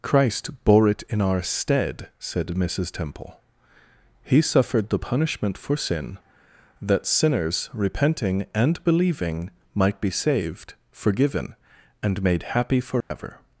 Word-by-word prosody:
"Christ 140 0 +2
bore 105 0 +7
it 105 - -2
in 105 -2 -1
our 95 -2 +1
STEAD," 85 - -1
said 85 - -4
Missus 90 -1 -1
Temple; 80 -5 -9 0.8
"He 140 - +5
suffered 125 -8 +2
the - - +1
punishment 125 - -2
for 145 - -2
sin, 85 - -4 0.6
that - - +1
sinners, 115 - +2
repenting 105 - 0
and 135 +11 +2
believing, 140 - 0 0.2
might 100 0 +1
be 100 - 0
saved, 90 - -2 0.2
forgiven, 135 +8 -1 0.5
and 100 -1 -1
made 90 -3 +2
happy 125 +2 0
forever." 125 -1 -6
105 Hz, 125 wpm, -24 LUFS, 95-135 Hz, 0.8 s, bore